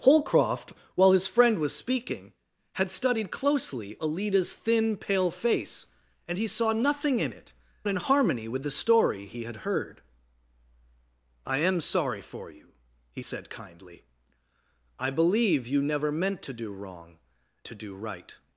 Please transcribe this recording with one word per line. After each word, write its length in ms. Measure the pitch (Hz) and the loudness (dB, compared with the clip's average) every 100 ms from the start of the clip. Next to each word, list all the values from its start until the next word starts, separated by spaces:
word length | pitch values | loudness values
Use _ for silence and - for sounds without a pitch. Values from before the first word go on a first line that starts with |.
Holcroft, 720 | 262 302 277 160 113 127 - - - | 8 6 6 2 4 -2 -6 -20 -8
while 160 | - 190 | 4 6
his 160 | 185 - | 6 4
friend 320 | - 240 202 | 4 4 4
was 160 | 151 | 0
speaking, 580 | - - 254 - 104 98 _ _ _ _ | -2 0 -4 -2 -10 -10 _ _ _ _
had 160 | - 190 | -4 -2
studied 400 | - 254 226 202 | 0 0 0 -4
closely 680 | - 277 294 - 123 101 110 | -2 0 2 -2 -4 -8 -6
Alida's 520 | 156 165 214 190 180 | -4 -2 0 2 0
thin, 440 | - - 226 226 208 | -2 0 2 2 -2
pale 320 | - 196 185 | -2 0 0
face, 560 | - 233 180 101 - - _ _ _ - | -2 0 0 -2 -8 -10 _ _ _ -8
and 120 | 180 | -4
he 80 | 214 | 0
saw 260 | - 226 | 0 2
nothing 460 | 220 269 285 294 247 | 2 0 0 0 0
in 120 | 143 | -2
it 220 | 95 - - _ _ 104 | -6 -20 -20 _ _ -4
in 80 | |
harmony 540 | 98 - 285 226 120 113 | -4 2 4 4 0 -2
with 160 | 127 | -4
the 60 | 143 | -2
story 540 | - - 233 165 101 | -2 4 4 4 0
he 200 | 101 120 | -8 -8
had 200 | 113 110 | -8 -6
heard. 360 | 196 180 101 - _ _ _ _ _ _ _ _ _ _ _ _ _ _ | -2 -2 -4 -14 _ _ _ _ _ _ _ _ _ _ _ _ _ _
"I 140 | - 131 | -4 0
am 200 | 175 180 | 2 2
sorry 420 | - 185 135 104 | 0 0 -2 -6
for 300 | - 113 90 | -8 -10 -10
you," 220 | 76 - _ _ _ _ | -14 -20 _ _ _ _
he 100 | - | -8
said 300 | 123 113 92 | -6 -6 -10
kindly. 540 | - 98 85 92 85 _ _ _ _ _ _ _ _ _ - | -14 -14 -16 -18 -20 _ _ _ _ _ _ _ _ _ -6
"I 120 | 131 | -4
believe 580 | 139 170 220 226 147 117 | 2 2 4 4 2 2
you 140 | 139 | 0
never 280 | 143 151 147 | 0 0 0
meant 300 | 151 190 196 | 0 -2 -2
to 100 | - | -6
do 180 | 117 110 | -6 -8
wrong 460 | 98 98 87 85 85 _ _ _ _ - | -6 -10 -12 -16 -20 _ _ _ _ -14
to 80 | |
do 220 | 107 107 95 | -10 -10 -8
right. 420 | 107 90 - - _ | -8 -8 -12 -18 _